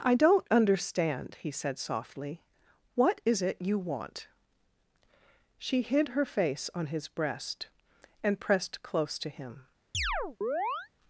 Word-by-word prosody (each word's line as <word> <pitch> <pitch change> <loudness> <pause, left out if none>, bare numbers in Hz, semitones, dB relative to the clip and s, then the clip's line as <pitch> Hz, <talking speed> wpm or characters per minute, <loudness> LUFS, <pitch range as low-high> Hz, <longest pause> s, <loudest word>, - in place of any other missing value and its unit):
"I 250 -1 +6
don't 335 +9 +7
understand," 195 - +3
he 155 - -5
said 140 -1 -3
softly. 140 +7 -6 0.5
"What 245 0 +4
is 230 -3 +4
it 185 - 0
you 200 +3 +1
want?" 185 -3 -6 1.3
She 255 -2 +1
hid 285 +5 +2
her 285 +4 +1
face 160 - -1
on 170 -3 -3
his 155 -1 -4
breast - - -4 0.6
and 205 -2 +2
pressed 190 -3 +1
close 155 -5 -1
to 155 - -4
him. 130 -3 -13
185 Hz, 125 wpm, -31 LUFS, 150-235 Hz, 1.3 s, don't